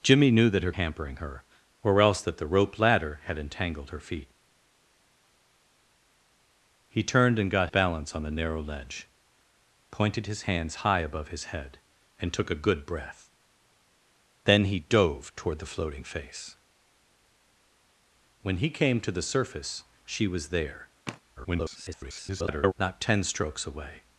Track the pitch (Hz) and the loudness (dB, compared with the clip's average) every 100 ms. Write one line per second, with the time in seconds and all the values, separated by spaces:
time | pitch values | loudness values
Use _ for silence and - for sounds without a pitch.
0 | - 135 139 113 113 98 87 92 82 78 | 8 8 8 6 6 4 0 -2 -4 -4
1 | 71 69 76 67 _ _ _ _ 107 98 | -8 -8 -12 -12 _ _ _ _ 2 6
2 | 104 98 - 78 76 92 98 - 110 107 | 6 6 -4 -4 0 2 2 4 4 4
3 | 78 78 - 78 73 - 90 80 71 78 | 0 -10 -8 -8 -8 -6 -6 -6 -10 -12
4 | - 82 73 _ _ _ _ _ _ _ | -8 -10 -10 _ _ _ _ _ _ _
5 | _ _ _ _ _ _ _ _ _ _ | _ _ _ _ _ _ _ _ _ _
6 | _ _ _ _ _ _ _ _ _ 110 | _ _ _ _ _ _ _ _ _ -2
7 | 107 127 123 113 95 98 90 95 92 82 | 2 6 6 4 2 2 4 4 2 0
8 | 78 80 76 78 80 80 76 73 65 - | -6 -6 -4 -2 -2 -4 -6 -10 -10 -14
9 | - _ _ _ _ _ _ _ _ - | -16 _ _ _ _ _ _ _ _ -2
10 | 104 107 101 107 - 87 80 - 107 95 | -2 0 -8 -8 -2 -2 -2 -2 0 0
11 | 78 78 76 78 - 80 69 - _ _ | -2 -6 -10 -12 -10 -10 -10 -18 _ _
12 | _ _ 90 - 101 82 104 85 - 82 | _ _ -4 -2 -4 0 0 0 -2 -8
13 | - - _ _ _ _ _ _ _ _ | -8 -16 _ _ _ _ _ _ _ _
14 | _ _ _ _ - 104 95 98 - 117 | _ _ _ _ 4 6 6 -2 4 4
15 | 87 69 - - - 73 - - 78 71 | 4 0 -12 -8 -6 -6 -8 -6 -6 -8
16 | - 80 71 - - - _ _ _ _ | -10 -10 -10 -16 -16 -20 _ _ _ _
17 | _ _ _ _ _ _ _ _ _ _ | _ _ _ _ _ _ _ _ _ _
18 | _ _ _ _ 98 90 156 - 143 117 | _ _ _ _ -4 -2 -2 2 2 2
19 | - 90 - 135 120 85 - - - _ | -2 -4 -2 -2 -2 -8 -10 -12 -16 _
20 | - - 104 90 73 87 73 - - _ | -14 -2 0 0 -2 -2 -2 -8 -20 _
21 | - - _ - - 85 80 - - - | -14 -14 _ -12 -4 -2 -2 -8 -14 -12
22 | 71 - - 95 85 76 98 - 92 - | -12 -12 -10 -6 -4 0 0 2 -4 -2
23 | - 104 92 - 78 - - 73 73 76 | 0 0 0 -4 -4 -4 -10 -10 -12 -16
24 | _ | _